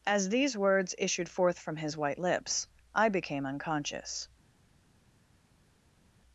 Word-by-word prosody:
"As 200 -1 +3
these 255 +1 +2
words 195 -2 +3
issued 180 -3 0
forth 180 0 +2
from 165 -3 -7
his 155 -1 -4
white 145 -1 -2
lips, 180 +1 0 0.3
I 215 +2 +5
became 150 -8 -2
unconscious. 140 - -4
175 Hz, 115 wpm, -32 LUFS, 150-195 Hz, 0.3 s, I